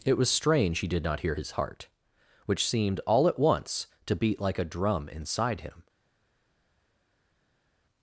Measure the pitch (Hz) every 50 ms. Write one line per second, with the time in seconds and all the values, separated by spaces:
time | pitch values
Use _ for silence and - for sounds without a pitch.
0 | - 131 131 117 127 - - - - 151 160 147 107 87 85 - - 85 90 85
1 | 80 80 73 71 - 85 - - 73 - - - 76 - - _ - _ _ _
2 | _ _ _ _ _ _ _ _ _ - 98 - - - - 117 107 101 98 87
3 | - - 107 123 156 175 - - 139 151 113 73 - - - - - _ _ _
4 | _ - 107 85 113 110 98 - 98 98 95 - 90 80 - 85 95 104 104 78
5 | 73 71 - 78 78 - - - 113 123 110 85 - - - - - _ _ _
6 | _ _ _ _ _ _ _ _ _ _ _ _ _ _ _ _ _ _ _ _
7 | _ _ _ _ _ _ _ _ _ _ _ _ _ _ _ _ _ _ _ _